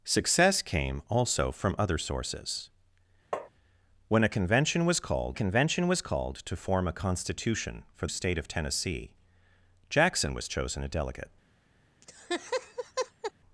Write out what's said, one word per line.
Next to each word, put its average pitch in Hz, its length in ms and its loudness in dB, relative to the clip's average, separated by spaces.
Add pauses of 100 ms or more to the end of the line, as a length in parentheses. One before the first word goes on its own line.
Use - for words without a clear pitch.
Success - 600 4
came 69 460 0
also 104 420 2
from 95 260 0
other 87 220 2
sources. - 720 -6 (1400)
When 110 140 6
a 107 60 4
convention 120 560 2
was 170 160 2
called 64 360 -2
convention 127 540 2
was 180 160 2
called 67 340 -4
to - 200 -8
form 92 320 0
a 80 60 -2
constitution 92 920 -2 (100)
for - 140 -4
State 90 300 -2
of 78 100 -4
Tennessee, 73 680 -4 (760)
Jackson 143 460 2
was 58 120 -8
chosen 67 360 -4
a 69 40 -4
delegate. 69 440 -4 (2250)